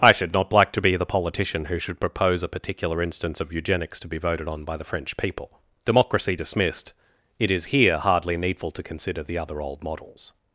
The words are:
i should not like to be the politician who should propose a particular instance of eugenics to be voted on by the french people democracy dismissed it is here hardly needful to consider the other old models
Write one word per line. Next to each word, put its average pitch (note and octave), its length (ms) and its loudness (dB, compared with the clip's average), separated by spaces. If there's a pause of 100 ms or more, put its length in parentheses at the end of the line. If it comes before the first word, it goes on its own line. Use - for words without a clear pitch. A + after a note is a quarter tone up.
i A#2+ 80 12
should F2 220 0
not F#2+ 180 2
like G#2 200 6
to G#2 100 0
be F#2 140 4
the F2+ 100 0
politician E2+ 600 -2
who F2 120 -2
should E2 220 -6
propose F2+ 420 0
a F2 60 -4
particular E2+ 560 -4
instance E2+ 400 -4
of D#2+ 100 -6
eugenics E2+ 480 -2
to - 100 -12
be E2 100 -6
voted D#2+ 300 -2
on D#2 160 -6
by D#2+ 120 -6
the D2+ 80 -10
french D2+ 320 -6
people - 340 -6 (340)
democracy A2+ 520 2
dismissed F2+ 580 -2 (480)
it G#2+ 100 2
is F#2 160 0
here G#2 320 4
hardly F2 380 2
needful E2+ 360 -2
to - 120 -10
consider E2 400 -6
the E2+ 140 -6
other D2+ 240 -6
old C#2+ 220 -8
models - 500 -10 (220)